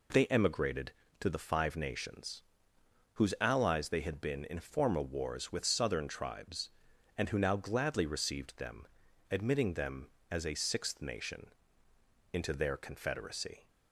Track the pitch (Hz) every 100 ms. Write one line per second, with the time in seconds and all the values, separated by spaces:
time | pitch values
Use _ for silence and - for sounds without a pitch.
0 | _ 131 135 127 98 - 69 67 65 -
1 | _ _ 98 80 - 80 80 80 71 60
2 | - - - - _ _ _ _ _ _
3 | _ - 104 - 110 131 104 80 76 85
4 | 80 73 76 71 73 85 - 76 135 80
5 | 69 67 64 64 - 87 - - 117 85
6 | 71 - 65 52 - - - - - -
7 | _ - 98 104 95 101 98 117 147 117
8 | 78 73 - 69 67 - 62 57 - -
9 | - _ _ 98 113 139 113 80 69 67
10 | - _ _ 85 80 76 - - - -
11 | 71 57 - - - - _ _ _ _
12 | _ _ _ 90 82 71 73 67 - -
13 | - 67 - - - - - _ _